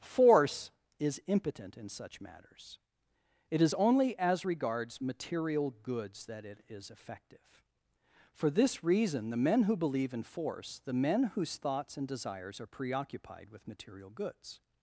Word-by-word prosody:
Force 225 - +6 0.3
is 150 -2 -2
impotent 150 - -2
in 110 -4 -13
such 100 0 -12
matters; - - -18 0.7
it 160 0 0
is 165 +3 +5
only 240 +5 +4
as 180 +1 +1
regards 120 -9 -3
material 150 +3 -3
goods 110 -3 -8
that 110 -1 -12
it 105 +1 -16
is 100 -3 -13
effective. - - -19 0.7
For 155 - 0
this 230 - +2
reason 170 - +1
the 115 - -5
men 225 - +4
who 220 +3 +2
believe 135 - -1
in 115 -2 -5
force - - -8
the 135 - -9
men 145 - +2
whose 170 -8 -3
thoughts 140 0 -5
and 140 -1 -5
desires 100 -6 -8
are 115 - -11
preoccupied 135 +4 -8
with - - -21
material 95 0 -15
goods. 105 - -10
135 Hz, 150 wpm, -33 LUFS, 115-175 Hz, 0.7 s, Force